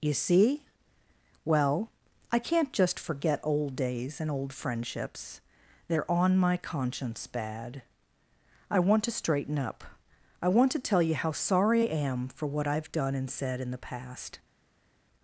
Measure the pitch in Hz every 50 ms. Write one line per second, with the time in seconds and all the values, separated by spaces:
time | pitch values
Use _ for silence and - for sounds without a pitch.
0 | - 151 143 - - - 175 180 208 247 285 294 - _ _ _ _ _ _ _
1 | _ _ _ _ _ _ _ _ _ 156 160 147 143 139 139 175 226 - _ _
2 | _ _ _ _ _ _ - 240 - - 339 339 311 - - - 185 170 - -
3 | - - 147 139 - 160 147 - - 151 147 151 151 139 131 135 131 123 127 120
4 | 123 139 151 - 156 156 147 135 139 135 - - - 139 120 117 117 - - 117
5 | 117 - - - - - - - _ _ _ _ _ _ - _ _ - 170 156
6 | - - 175 175 180 185 185 185 180 180 180 175 - - - 147 127 123 127 -
7 | 135 120 107 - - - - 120 110 110 107 113 117 120 123 139 - _ _ _
8 | _ _ _ _ _ _ _ _ _ _ _ _ _ _ - 190 175 185 214 220
9 | - - - - - - 151 143 - - 151 147 131 113 - _ - - - _
10 | _ _ _ _ _ _ _ _ - 180 185 226 254 262 - 277 - - 214 180
11 | 170 160 160 127 - 165 151 - - - 196 180 196 214 233 233 226 - - 151
12 | 143 135 127 123 123 135 - - 156 143 143 151 143 147 147 156 151 - - 156
13 | 135 135 135 135 131 131 - - 139 131 127 127 127 123 123 123 - - 135 120
14 | 127 127 127 - - - - - _ _ _ _ _ _ _ _ _ _ _ _
15 | _ _ _ _